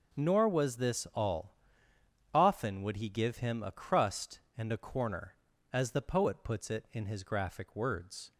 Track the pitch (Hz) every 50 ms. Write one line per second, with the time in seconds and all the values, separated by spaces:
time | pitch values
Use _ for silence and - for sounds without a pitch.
0 | _ _ _ 139 143 165 190 208 226 220 180 156 143 135 120 120 127 123 117 -
1 | - - _ 110 107 101 87 78 - - _ _ _ _ _ _ _ _ _ _
2 | _ _ _ _ _ _ - 151 175 202 196 - - 107 98 95 98 104 101 101
3 | 113 107 98 113 110 120 117 - 123 117 117 117 104 95 - - - - 190 170
4 | 117 98 - - - - - - _ _ _ - 113 110 113 107 - - - 131
5 | 123 110 98 85 95 - - _ _ _ _ _ _ _ - 127 131 120 - 139
6 | - - - 185 202 - 95 - _ - 113 104 - - 110 110 - _ - 117
7 | 107 98 107 98 92 - 110 101 95 87 - - 98 - - 104 113 131 107 85
8 | 87 95 - - - - _